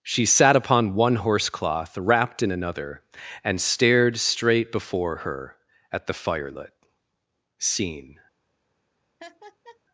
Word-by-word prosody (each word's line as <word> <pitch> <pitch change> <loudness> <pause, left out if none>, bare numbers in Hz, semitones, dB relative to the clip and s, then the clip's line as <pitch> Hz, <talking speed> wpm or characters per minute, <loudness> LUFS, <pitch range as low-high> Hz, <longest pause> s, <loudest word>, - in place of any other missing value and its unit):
She 120 - -1
sat 135 +5 +7
upon 120 -6 +2
one 120 +2 +2
horse 105 -1 0
cloth, 80 +4 -6
wrapped 120 +5 +1
in 110 -5 0
another, 85 -5 -8 0.4
and 100 -3 -2
stared 120 +2 +3
straight 115 0 +1
before 90 -7 -5
her 65 -1 -10 0.4
at - - -8
the - - -3
firelit 70 -1 -8 0.9
scene. 70 -5 -4
105 Hz, 110 wpm, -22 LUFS, 85-120 Hz, 0.9 s, sat